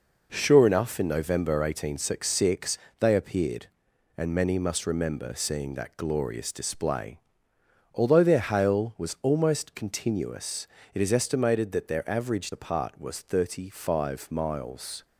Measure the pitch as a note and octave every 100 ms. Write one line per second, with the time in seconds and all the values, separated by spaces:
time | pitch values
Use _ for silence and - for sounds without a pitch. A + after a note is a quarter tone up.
0 | _ _ _ - - C#3+ A#2 F#2 A#2+ -
1 | F2+ D2+ D#2+ F2 D#2+ D2+ D2+ D#2 D2+ C#2+
2 | - - - - F#2+ E2 - - - _
3 | A2+ G2+ - F#2+ D2+ A#1 - _ _ _
4 | _ - E2+ F2 F#2 F#2 F#2 E2+ - E2
5 | E2 C#2+ B1 A#1+ - D2 C#2 C2 A#1 -
6 | E2 D2+ C2 A1+ - - - - D#2+ C2
7 | G#1+ - _ _ _ _ _ _ _ -
8 | A#2+ D#3+ F3 D3 - G#2 G2 G2+ A2+ -
9 | E2+ - C3 D3+ D#3+ D3 - - G#2 -
10 | A#2 G#2 B1 A#1+ - - - - - F#2
11 | G2 A#2+ - C3+ A#2 A2 G#2+ F#2 - D#2+
12 | - A2 B2 G#2+ - - - E2 B1+ -
13 | C2 - - F#2 F2 - F#2+ - - D#2+
14 | D2 C#2 - D#2+ D#2+ D2 B1 B1+ - -
15 | _